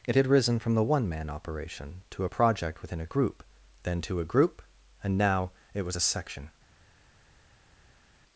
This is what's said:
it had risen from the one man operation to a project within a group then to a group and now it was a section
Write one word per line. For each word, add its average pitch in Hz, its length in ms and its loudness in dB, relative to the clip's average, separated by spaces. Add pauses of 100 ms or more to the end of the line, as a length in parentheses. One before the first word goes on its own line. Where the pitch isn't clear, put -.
it 117 80 0
had 135 120 6
risen 123 320 4
from 117 140 0
the 110 100 4
one 127 240 2
man 78 220 -4
operation 76 800 -8
to - 140 -2
a 90 40 0
project 101 540 0
within 82 200 -6
a 80 60 -6
group - 360 -2 (400)
then 87 200 -2
to 90 180 -2
a 82 40 -2
group 139 380 2 (400)
and 98 140 0
now 95 340 0 (240)
it 101 100 -2
was 87 120 -4
a 87 60 -4
section - 540 -6 (1800)